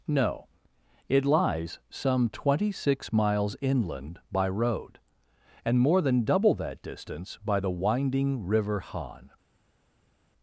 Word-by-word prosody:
"No. 145 -5 0 0.6
It 135 +1 +3
lies 85 - +1
some 130 -3 +1
twenty 145 - +1
six 140 - -2
miles 105 -1 +2
inland 90 - -2
by 95 0 +1
road, 115 +4 -2 0.6
and 120 +1 +2
more 160 +9 +5
than 125 -6 +2
double 190 - +4
that - - -7
distance 90 +3 -10
by 100 -2 +2
the 95 -1 -1
winding 130 +5 0
river 105 0 +1
Han." - - -10
120 Hz, 120 wpm, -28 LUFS, 100-140 Hz, 0.6 s, more